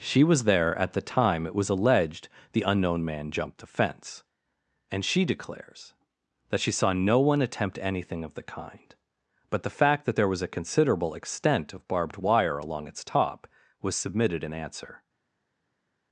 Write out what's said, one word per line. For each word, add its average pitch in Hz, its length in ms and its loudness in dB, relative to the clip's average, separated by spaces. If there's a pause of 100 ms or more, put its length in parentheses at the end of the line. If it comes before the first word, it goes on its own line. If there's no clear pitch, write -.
She - 200 4
was 151 220 4
there 87 340 4
at 92 140 -2
the 98 80 0
time 90 440 2
it 87 80 -6
was 101 160 0
alleged 98 580 2 (260)
the 107 100 2
unknown 92 420 0
man 76 240 -6
jumped 76 300 -6
the - 80 -20
fence, - 560 -4 (640)
and 98 160 -4
she 185 200 2
declares - 680 -8 (560)
that 101 100 -2
she - 120 -2
saw 101 200 2
no 98 280 2
one 143 200 4
attempt 113 380 -2
anything 90 460 -6
of 80 100 -12
the - 100 -14
kind, - 520 -16 (560)
but 101 100 0
the - 160 -6
fact 147 280 4
that - 120 0
there 101 140 2
was 90 120 -2
a 90 60 -4
considerable 87 680 0
extent 87 600 -2
of - 160 -18
barbed 85 260 -2
wire 95 420 2
along 76 300 -8
its - 160 -16
top 95 420 0 (360)
was 95 120 -2
submitted 90 480 -2
in 78 120 -8
answer. - 500 -12 (1080)